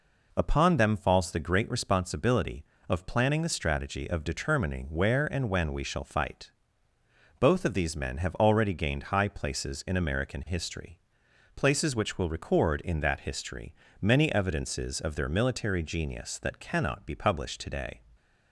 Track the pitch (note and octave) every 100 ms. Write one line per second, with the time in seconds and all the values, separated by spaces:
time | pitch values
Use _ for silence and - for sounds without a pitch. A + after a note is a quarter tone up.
0 | _ _ _ - - C#3+ F3 D#3 G#2+ G#2+
1 | - F#2 F2+ F2 D2+ F#2 A2+ - - F#2+
2 | F2+ D2+ A2+ B2 D#2+ - - _ - F2
3 | - A#2+ C3 D#3 E3 - E2+ C#2+ C#2 C#2
4 | C#2 E2+ D2+ D#2 - D3+ D#2+ C2 C2+ D#2+
5 | G2+ C3 D3+ C#3 A#2+ F#2 D#2+ C#2 C#2 -
6 | C#2 - C#2 - - _ _ _ _ _
7 | _ _ _ _ C3 F#3 D3+ G2 E2 D2+
8 | C2 C2 E2+ - G#2+ G#2+ G#2 D#2+ D2+ C#2
9 | - G2 G2+ - D2 C2+ C#2 C#2 - F2+
10 | E2 C2+ C#2 D2 C#2+ F2 - - - -
11 | _ _ _ _ _ - E3 - D#3+ A#2+
12 | G#2 - F2 D#2 - F3+ F#2+ D2 - D#2+
13 | D2 C#2 - - - B1 A1+ - - -
14 | G2 C3+ D#3 G#2 F#2 D#2 C2+ - B1+ C#2
15 | E2 D2 C2+ F2 B2+ B2 A2 F#2 D#2 E2
16 | D2+ A#1 - - - - - E3+ G2 A1+
17 | - - G#2+ D#2 C2 - - C#2+ B1 -
18 | - _ _ _ _